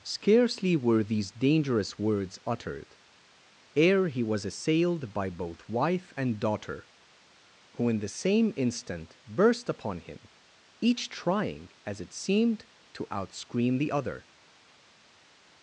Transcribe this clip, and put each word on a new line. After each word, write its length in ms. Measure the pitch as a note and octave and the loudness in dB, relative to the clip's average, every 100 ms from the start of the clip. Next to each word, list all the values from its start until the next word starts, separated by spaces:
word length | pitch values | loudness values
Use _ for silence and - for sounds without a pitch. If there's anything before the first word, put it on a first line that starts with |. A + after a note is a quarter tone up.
Scarcely 720 | - - - A3+ A#3+ - F#3 | -8 -2 4 6 4 0 2
were 280 | E3 A#2+ A2 | 2 4 4
these 280 | G#2+ A2 G2 | 4 0 -2
dangerous 680 | A2+ C3 D#3+ C#3 A#2 F#2+ - | 0 4 4 4 0 0 -2
words 400 | G#2 G#2 F#2 - - | 0 0 -2 -8 -6
uttered, 480 | A#2 E2+ C#2+ - - _ _ _ _ _ _ - | -6 -6 -10 -12 -20 _ _ _ _ _ _ -2
ere 320 | C#3+ E3 G3 F#3 | 2 4 4 2
he 160 | A#2+ | 0
was 220 | A2 G#2+ | 0 -2
assailed 680 | G2 - - D#3+ F3 E3+ A#2+ | -4 -4 0 2 2 -2 -4
by 160 | G2+ G2 | -4 -4
both 400 | E2+ F2 E2+ - | -4 -8 -8 -6
wife 420 | A2+ D3+ F3+ - - | -2 0 -2 -6 -4
and 220 | C3 G#2+ | -4 0
daughter, 500 | A2 G#2 - D#2 - _ _ _ _ _ - _ _ | -2 -2 -6 -12 -14 _ _ _ _ _ -20 _ _
who 140 | - A#2+ | -2 0
in 120 | A2 | 0
the 80 | G#2 | -4
same 440 | - F#3 G#3+ A3+ - | -4 0 2 2 0
instant 600 | B2 A2+ - F2 D#2+ - - | -2 -2 -8 -10 -10 -18 -8
burst 420 | A2+ A3 A#3 - | 2 4 2 -4
upon 300 | - A2 F2+ | -6 -6 -8
him, 300 | - - - _ _ _ _ _ | -10 -18 -20 _ _ _ _ _
each 280 | A3+ A#3+ - | 0 0 -6
trying, 640 | - - G3+ C#3 D2 E2+ - | -4 -2 -2 -2 -6 -14 -12
as 160 | - G2 | -10 -8
it 120 | F2 | -10
seemed, 520 | - - G3+ A#3 G#3+ - _ _ | -8 0 2 2 0 -8 _ _
to 120 | - - | -12 -8
outscream 680 | G2 F#2 - - A#2+ B2 B2+ | -6 -8 -12 -6 0 2 2
the 140 | D3+ | 0
other. 380 | C#3+ A#2 C2 - _ _ _ _ _ _ _ _ _ _ _ _ _ | -2 -4 -8 -14 _ _ _ _ _ _ _ _ _ _ _ _ _